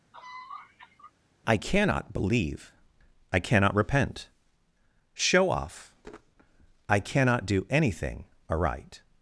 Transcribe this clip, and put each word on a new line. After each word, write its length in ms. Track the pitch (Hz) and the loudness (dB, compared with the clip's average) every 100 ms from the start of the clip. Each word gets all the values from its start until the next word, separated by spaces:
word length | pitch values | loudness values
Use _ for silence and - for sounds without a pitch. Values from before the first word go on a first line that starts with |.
| _ - 1017 1017 1047 1077 - _ - _ - _ _ _ - | _ -20 -18 -18 -16 -18 -20 _ -20 _ -20 _ _ _ -2
I 100 | |
cannot 580 | 110 - 196 202 73 - | -2 2 2 2 0 -4
believe; 580 | - 92 120 78 - - _ _ _ - _ _ | -4 0 2 0 -6 -16 _ _ _ -20 _ _
I 80 | 95 | -2
cannot 360 | - 107 98 | 2 4 4
repent; 540 | 98 107 139 120 - - _ _ _ _ _ _ _ _ | 2 2 0 0 -6 -18 _ _ _ _ _ _ _ _
show 360 | - - 185 185 | -4 2 2 2
off 420 | - 69 - - _ - - _ _ _ _ - _ - | -2 -6 -16 -20 _ -20 -20 _ _ _ _ -20 _ 0
I 100 | 104 | 0
cannot 460 | - 139 127 120 | 2 2 2 0
do 200 | 95 98 - | 0 -2 2
anything 560 | 139 143 82 67 60 - _ - | 2 2 -2 -8 -8 -16 _ -4
aright 540 | 82 85 65 - - _ _ | 0 0 -2 -14 -20 _ _